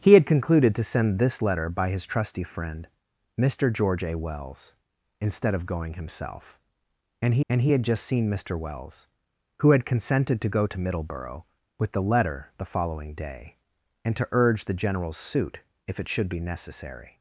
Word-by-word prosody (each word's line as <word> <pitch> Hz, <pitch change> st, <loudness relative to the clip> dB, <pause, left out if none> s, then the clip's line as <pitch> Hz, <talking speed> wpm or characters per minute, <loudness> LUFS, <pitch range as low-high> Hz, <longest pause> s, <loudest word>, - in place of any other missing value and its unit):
He 200 Hz, -, +9 dB
had 195 Hz, -7 st, +12 dB
concluded 150 Hz, -4 st, +5 dB
to 115 Hz, -, -1 dB
send 110 Hz, -3 st, +2 dB
this 125 Hz, -1 st, +2 dB
letter 90 Hz, -6 st, 0 dB
by 95 Hz, +2 st, -1 dB
his 95 Hz, -2 st, -3 dB
trusty 105 Hz, -4 st, -2 dB
friend, 85 Hz, -2 st, -8 dB, 0.5 s
Mister 135 Hz, +2 st, +2 dB
George 100 Hz, -5 st, 0 dB
A. 85 Hz, -1 st, -4 dB
Wells, 75 Hz, -4 st, -9 dB, 0.5 s
instead 105 Hz, +1 st, 0 dB
of 90 Hz, -2 st, -4 dB
going 85 Hz, -3 st, -5 dB
himself, 80 Hz, -2 st, -8 dB, 0.6 s
and 120 Hz, 0 st, +3 dB
he 145 Hz, +4 st, +2 dB
and 125 Hz, 0 st, +2 dB
he 145 Hz, -, +4 dB
had 135 Hz, -4 st, +4 dB
just 115 Hz, -1 st, +1 dB
seen 115 Hz, -4 st, +1 dB
Mister 100 Hz, -3 st, -3 dB
Wells, 75 Hz, -5 st, -11 dB, 0.5 s
who 150 Hz, 0 st, +8 dB
had 135 Hz, -4 st, +5 dB
consented 130 Hz, 0 st, +1 dB
to 110 Hz, -, -1 dB
go 105 Hz, 0 st, +1 dB
to 100 Hz, -2 st, -9 dB
Middleborough 85 Hz, -4 st, -6 dB, 0.3 s
with 110 Hz, -2 st, -2 dB
the 95 Hz, -, -1 dB
letter 95 Hz, -, +1 dB
the -, -, -7 dB
following 80 Hz, -3 st, -5 dB
day, 75 Hz, -4 st, -12 dB, 0.5 s
and 115 Hz, -1 st, -2 dB
to 120 Hz, -, -1 dB
urge 120 Hz, -4 st, +4 dB
the 95 Hz, -, -3 dB
General's 90 Hz, -4 st, -3 dB
suit, -, -, -2 dB, 0.3 s
if -, -, -7 dB
it -, -, -7 dB
should -, -, 0 dB
be 85 Hz, -2 st, -6 dB
necessary. 85 Hz, 0 st, -6 dB
100 Hz, 180 wpm, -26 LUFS, 85-120 Hz, 0.6 s, had